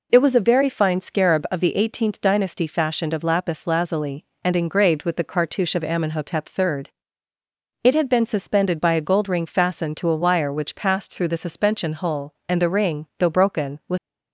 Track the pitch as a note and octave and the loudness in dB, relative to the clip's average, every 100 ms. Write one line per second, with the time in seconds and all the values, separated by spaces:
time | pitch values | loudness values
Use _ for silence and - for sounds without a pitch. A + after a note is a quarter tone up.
0 | _ B3 C4+ A#3+ G3+ B3+ C#4 - G3 F3+ | _ 4 6 4 4 2 2 0 0 0
1 | - - F#3 D#3 - F3 E3+ - A3 - | -2 0 2 2 0 0 0 0 -2 0
2 | A3 - G3 G#3 F#3+ - D#3+ - D#3 - | -2 0 0 0 -2 -4 -4 -2 -2 -2
3 | D#3 D#3+ E3 E3+ F3+ D#3 - E3 F3 D#3 | -4 -2 0 -2 -2 -6 -2 -2 0 -2
4 | D3 C#3 _ _ F3+ F3+ E3+ G3 G3 D#3 | -4 -6 _ _ -2 0 0 2 2 2
5 | E3+ E3 D#3+ F3+ E3+ - F3 E3+ D#3 E3+ | -2 -4 -2 -2 -2 -2 -2 -2 -2 -2
6 | D#3+ D#3 D3 D#3+ - - F#3 C#3+ D3+ _ | -2 -4 -4 -6 -4 -4 -2 -2 -8 _
7 | _ _ _ _ _ _ _ _ B3 D#4 | _ _ _ _ _ _ _ _ 2 4
8 | C4+ A#3+ A3+ G#3 - G3+ G3 D#3+ E3 E3 | 2 0 0 -2 0 0 0 2 2 2
9 | D#3 G3 G3 F3 E3 - F3+ - D3+ D3+ | 2 0 0 -2 -2 0 0 0 -6 -2
10 | E3+ D#3+ F3 F3+ D3 C#3+ - - G3+ F#3+ | -2 0 2 0 0 -4 -6 -4 -2 -2
11 | - - E3+ E3 E3+ - G#3 G#3+ D#3+ D#3 | -4 -4 -2 -2 -4 -2 0 0 -4 -4
12 | F3 D3+ C#3+ _ - F3 E3+ G3 G3+ D3+ | -4 -4 -8 _ -4 0 2 2 0 -2
13 | D3+ _ F3 E3+ G3 - C#3 C#3+ _ F3+ | -10 _ 0 4 2 0 -6 -8 _ -6
14 | _ _ _ | _ _ _